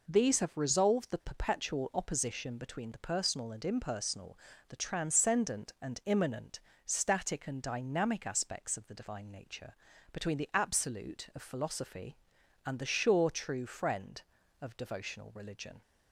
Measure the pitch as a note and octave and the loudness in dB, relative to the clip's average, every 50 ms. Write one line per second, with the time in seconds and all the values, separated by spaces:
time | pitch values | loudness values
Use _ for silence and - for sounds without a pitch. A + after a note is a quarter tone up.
0 | _ - D#3+ G3+ A#3+ C4 B3+ - F#3+ E3 - D3+ D3+ C#3 - F#3+ F#3+ G3+ A3+ B3+ | _ 6 6 8 8 8 6 4 2 0 2 0 2 4 6 6 8 6 6 4
1 | A#3 _ - - _ - - - - - F#3 - - - D#3+ C#3 C3 - - F3+ | 2 _ -6 -4 _ -8 -4 -2 0 0 0 0 0 -2 -2 -2 -2 0 -2 -4
2 | - - E3 C#3 - A#2+ - - - C3 A#2+ A#2+ B2+ - - C#3+ A#2 A2+ A2+ - | -2 0 0 0 0 -2 -2 -4 -6 -6 -6 -6 -8 -10 -8 -8 -8 -8 -10 -10
3 | - - E3+ F#3 F#3 - - C#3+ A#2 A2+ A2 A2 - F3 A3+ B3+ - D3 A#2 G#2 | -6 -4 -2 0 0 0 -2 -2 -4 -6 -6 -4 -2 -2 -2 0 0 -2 -4 -2
4 | - - - G#2 F#2 F2+ F2 - - - - - _ _ - - - - G#3 F3 | -2 -4 -4 -6 -8 -14 -16 -18 -20 -20 -20 -20 _ _ -8 -8 -4 -2 -2 -2
5 | D#3 D#3 - - - A3+ A#3 A#3+ A3+ - A2 G#2 G#3+ - - _ - C3+ B2+ - | 0 4 4 4 6 6 6 4 4 2 -2 -4 -6 -12 -14 _ -8 -8 -8 -4
6 | _ G3+ G#3 G#3 F#3 - - - - - - - _ - - _ _ - - - | _ 4 4 6 4 4 0 -4 -8 -12 -16 -16 _ -20 -20 _ _ -4 -2 0
7 | - - G3 F#3+ - - E3+ - - - C#3+ C3+ - C3+ A#2+ B2 B2+ C3 C#3 E3 | 4 4 2 2 2 -2 -4 -4 -4 -6 -6 -4 -4 -2 -4 -2 -2 -2 2 2
8 | G3 A#3 A3+ F#3 - - F#2+ - - _ - - _ - - A2+ G#2 _ A2 - | 2 2 2 0 -2 -2 -2 -2 -2 _ -6 -10 _ -6 -6 -6 -6 _ -16 -12
9 | G#2 - G#2+ G2+ G#2 G#2 G2+ G2 - _ - - - - - _ _ - - - | -10 -10 -8 -8 -10 -12 -12 -14 -14 _ -14 -12 -12 -14 -16 _ _ -20 -20 -20
10 | - - - E3+ - E3+ D#3 C#3 D3 - - G3 G#3 G3 - - - C#3 A#2 G2+ | -20 -10 -8 -2 2 2 2 2 0 2 2 2 2 4 2 0 0 0 -6 -6
11 | - - D2+ - - - _ B2 - - - B2+ C#3+ D#3+ - - C3 - - F#2 | -8 -8 -10 -10 -12 -12 _ -14 -12 -8 -4 -4 -4 -2 -2 -6 -8 -8 -8 -10
12 | F#2+ A2+ - _ _ _ _ _ _ _ _ _ _ C3+ C3 A#2+ C3 - - - | -10 -10 -12 _ _ _ _ _ _ _ _ _ _ -6 -6 -4 -2 -2 0 4
13 | - A#3+ G3+ F3 E3 D#3+ - - - - C#3 B2+ B2 - - - - D#3+ A2+ G2 | 6 6 8 8 6 4 2 -2 -6 -4 -4 -4 -4 -6 -6 -2 0 0 0 0
14 | G2 G2 G2 - - _ _ _ _ _ _ _ D3 B2 - - B2 - A2+ F#2+ | -4 -10 -14 -16 -16 _ _ _ _ _ _ _ -12 -12 -8 -8 -6 -6 -6 -6
15 | F#2+ - - G#2 G#2 G#2+ A2 G#2+ G2+ G#2 G2+ - - - - - _ _ _ _ | -6 -8 -10 -10 -14 -14 -14 -12 -12 -12 -10 -10 -12 -12 -12 -16 _ _ _ _
16 | _ _ | _ _